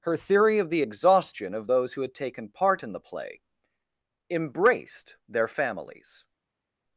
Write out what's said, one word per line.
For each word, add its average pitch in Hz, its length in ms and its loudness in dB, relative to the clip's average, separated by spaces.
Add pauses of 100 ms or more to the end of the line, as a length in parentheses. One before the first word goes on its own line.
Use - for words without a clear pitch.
Her 165 160 -2
theory 214 400 4
of 175 140 -2
the 165 100 0
exhaustion 139 720 2
of 107 140 -8
those 127 280 2
who 139 80 -6
had 131 120 -6
taken 123 360 -8
part 190 340 0
in 113 80 -10
the 85 80 -10
play - 420 -12 (920)
embraced 160 840 -2 (120)
their 113 200 -2
families. - 800 -8 (720)